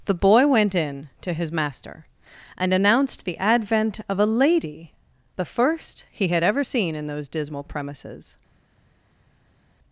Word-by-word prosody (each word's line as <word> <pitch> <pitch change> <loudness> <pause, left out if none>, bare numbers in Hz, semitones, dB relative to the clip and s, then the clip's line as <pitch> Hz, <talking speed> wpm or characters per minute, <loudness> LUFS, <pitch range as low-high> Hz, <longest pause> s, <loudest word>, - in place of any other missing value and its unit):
The 200 - +1
boy 210 +9 +6
went 215 -8 +3
in 145 -4 -3
to 180 - -4
his 165 -1 -4
master 150 -5 -5 0.5
and 185 0 0
announced 225 +8 +3
the 180 -3 -5
advent 220 0 +1
of 195 - -3
a 205 - +4
lady, 220 - 0 0.4
the 185 - -3
first 270 - -2
he 195 -5 -2
had 170 -1 +1
ever 210 +11 +2
seen 220 - 0
in 150 0 -7
those 145 -1 -7
dismal 150 -2 -6
premises. 145 -1 -11
185 Hz, 145 wpm, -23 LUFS, 155-220 Hz, 0.5 s, boy